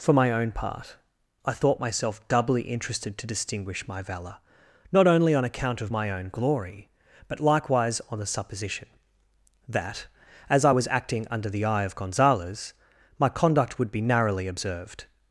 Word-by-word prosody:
For 160 - +5
my 130 -3 +6
own 115 0 0
part, 100 - -8 0.5
I - - 0
thought 140 -1 +2
myself 110 -1 -3
doubly 120 0 +2
interested 115 -4 -5
to - - -8
distinguish 105 -4 -5
my 95 -1 -8
valour, 90 -2 -10 0.5
not 190 0 +7
only 165 -3 +6
on 130 -3 +2
account 125 -1 -3
of 115 0 -6
my 110 -3 -2
own 95 0 -7
glory, 105 -5 -3 0.4
but - - -7
likewise 140 -7 +3
on 110 - -7
the 105 - -6
supposition, 100 0 -5 0.8
that, - - -4 0.4
as 140 0 +4
I 145 - +9
was 125 -3 +4
acting 120 -3 -1
under 110 -2 -4
the 105 +1 -3
eye 110 -2 +1
of 95 -1 -5
Gonzales, 100 -1 +1 0.4
my - - +4
conduct 150 -8 +2
would 120 -5 -1
be 110 0 -3
narrowly 110 -6 +2
observed. 90 -1 -7
115 Hz, 165 wpm, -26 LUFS, 100-130 Hz, 0.8 s, I